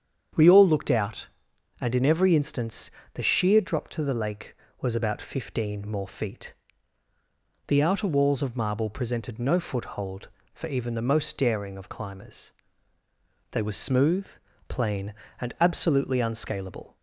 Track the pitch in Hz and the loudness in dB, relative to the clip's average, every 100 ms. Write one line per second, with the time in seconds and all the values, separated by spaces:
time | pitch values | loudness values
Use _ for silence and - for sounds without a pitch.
0 | _ _ _ - 165 190 196 151 - 120 | _ _ _ 6 8 10 8 4 2 0
1 | 104 - - _ _ _ _ _ 123 123 | 0 -6 -18 _ _ _ _ _ -2 2
2 | 135 160 190 160 147 - 113 - - - | 2 4 4 4 2 -4 -4 -4 -8 -10
3 | - - - - 180 214 180 160 - - | -14 -4 0 2 4 4 2 -4 -4 -4
4 | 143 120 107 104 - _ _ _ 123 113 | -2 -2 -2 -6 -14 _ _ _ -2 0
5 | 107 104 - 139 - - 107 104 104 104 | -2 -4 -6 -8 -4 -4 -4 -4 -4 -6
6 | 98 - 101 - - _ _ _ _ _ | -6 -6 -8 -6 -16 _ _ _ _ _
7 | _ _ _ _ _ _ - 143 156 190 | _ _ _ _ _ _ -2 0 2 0
8 | 196 139 143 139 135 120 107 104 110 - | 0 2 2 0 -2 -2 -2 -2 -4 -4
9 | 117 117 117 110 123 175 - 123 - - | -4 -4 -6 -4 0 0 0 -6 -4 -8
10 | 98 95 - _ _ - - 135 120 117 | -8 -8 -14 _ _ -10 -4 -2 -2 -2
11 | 120 151 - - 123 107 101 95 95 - | 2 0 0 0 0 0 -4 -10 -12 -10
12 | 101 98 113 - - _ _ _ _ _ | -10 -10 -12 -12 -14 _ _ _ _ _
13 | _ _ _ _ _ 120 104 104 - 127 | _ _ _ _ _ -4 -2 -2 0 4
14 | 143 185 196 - _ _ _ - 110 101 | 4 2 -4 -20 _ _ _ -2 -2 -2
15 | 101 - - - 120 - 175 165 175 139 | -6 -10 -20 -10 -10 0 0 2 2 2
16 | - 127 117 113 - 101 95 - - _ | 0 -2 0 -4 -4 -6 -6 -10 -14 _